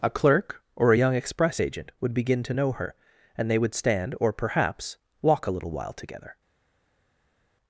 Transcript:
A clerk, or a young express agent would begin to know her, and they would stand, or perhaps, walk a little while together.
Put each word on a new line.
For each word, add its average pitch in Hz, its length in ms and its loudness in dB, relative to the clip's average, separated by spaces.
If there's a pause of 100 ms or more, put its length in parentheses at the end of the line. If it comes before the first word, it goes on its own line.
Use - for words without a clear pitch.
A 117 60 2
clerk, - 540 2 (120)
or 117 180 6
a 110 40 6
young 131 180 4
express 156 480 -2
agent 80 400 -4
would 120 140 -2
begin 123 300 0
to 123 100 -6
know 131 220 0
her, - 220 -8 (420)
and 113 120 -2
they 113 80 4
would 117 160 2
stand, 107 460 0
or 110 140 2
perhaps, - 640 -2 (240)
walk 151 260 2
a 101 40 0
little 85 200 -4
while 64 220 -6
together. - 420 -14 (1300)